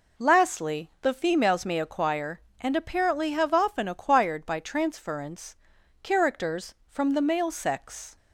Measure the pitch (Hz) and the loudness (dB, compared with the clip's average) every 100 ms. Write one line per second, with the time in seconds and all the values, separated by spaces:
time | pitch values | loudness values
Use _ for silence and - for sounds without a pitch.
0 | _ _ 247 349 359 - 156 151 160 _ | _ _ 4 6 4 0 -4 -4 -8 _
1 | 269 262 - 339 208 180 190 165 156 - | -2 0 2 4 4 2 0 -2 -2 -2
2 | 156 151 147 175 - _ 262 302 320 359 | -2 -2 -6 -10 -18 _ -2 -2 -2 -2
3 | 370 294 311 294 311 330 415 - 196 180 | 0 0 -2 0 2 2 2 -2 -6 -6
4 | - 269 190 151 156 160 - 294 320 - | 2 4 4 -4 -4 -6 -4 -2 -2 -4
5 | - 151 143 170 - - _ _ _ _ | -8 -8 -8 -12 -18 -20 _ _ _ _
6 | - 392 330 - 165 165 - _ _ - | 0 2 2 0 -6 -6 -10 _ _ -2
7 | 277 277 294 339 339 - 160 135 - - | 0 2 2 0 -2 -2 -4 -4 -8 -18
8 | - - _ | -18 -20 _